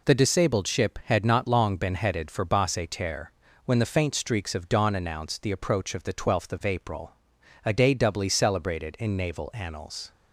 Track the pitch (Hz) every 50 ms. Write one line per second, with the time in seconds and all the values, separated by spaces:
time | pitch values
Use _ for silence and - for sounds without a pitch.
0 | _ - 139 123 135 - - 180 175 - 117 104 90 - - - 113 98 _ -
1 | - - 120 107 95 113 117 123 - 120 120 120 113 104 98 87 98 92 92 90
2 | 113 104 87 85 80 - - - 95 85 110 101 95 90 - - 82 - - -
3 | 95 82 76 67 71 - _ _ _ _ _ _ _ - 127 120 117 - - 165
4 | 151 143 - - - - 123 104 92 - - 95 85 - 123 107 107 107 101 95
5 | 87 85 80 78 78 - - - - 110 95 - - - 110 98 - - - 92
6 | - 101 92 - - 120 98 87 - - - 90 - 101 95 85 _ - 80 73
7 | 82 - _ _ _ _ _ _ _ - - - _ 117 107 - 127 135 139 113
8 | 123 107 90 107 98 95 - - 131 107 98 90 80 95 85 80 80 80 - -
9 | 117 110 98 95 92 87 82 - 78 - - 113 92 82 78 78 76 - - -
10 | - - _ _ _ _